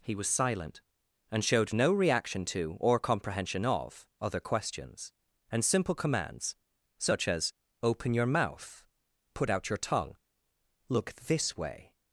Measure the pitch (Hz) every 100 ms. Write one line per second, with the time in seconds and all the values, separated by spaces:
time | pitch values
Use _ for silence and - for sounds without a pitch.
0 | - 101 101 - 127 101 78 - _ _
1 | _ _ _ 110 - 117 - 110 139 202
2 | 180 120 - 98 87 98 80 85 117 120
3 | - 107 104 98 92 92 117 95 62 -
4 | - _ 104 92 - 110 - - - -
5 | - _ _ _ _ 113 - 190 180 175
6 | 156 120 78 58 - - _ _ _ _
7 | - 104 - 85 - _ _ _ 117 117
8 | 123 117 120 156 107 - - - _ _
9 | _ _ _ - 135 95 - 104 - 131
10 | 71 - _ _ _ _ _ _ _ 120
11 | - - - 160 - - 76 50 - _
12 | _